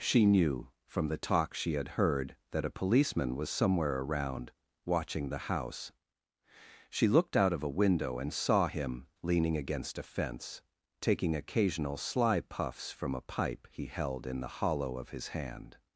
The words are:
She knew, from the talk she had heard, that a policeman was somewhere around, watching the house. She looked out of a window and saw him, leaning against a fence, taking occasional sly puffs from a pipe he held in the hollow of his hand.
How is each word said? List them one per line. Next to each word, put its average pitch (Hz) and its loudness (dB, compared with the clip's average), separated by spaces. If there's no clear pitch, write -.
She 113 6
knew, 82 6
from 80 -2
the 78 0
talk 85 0
she - -4
had 71 -2
heard, 69 0
that 78 -2
a 71 -2
policeman 95 0
was 71 -4
somewhere 82 2
around, 67 -4
watching 80 -2
the 69 -6
house. 65 -6
She - 2
looked 127 4
out 95 4
of 76 -2
a 73 -2
window 76 2
and 69 -4
saw 101 2
him, 67 -4
leaning 82 4
against 71 -4
a 73 -6
fence, - -6
taking 90 2
occasional 76 0
sly 110 0
puffs - -6
from 69 -4
a 64 -6
pipe - -4
he 69 -6
held 67 -4
in 65 -4
the 64 -8
hollow 71 0
of 62 -10
his 65 -8
hand. 58 -8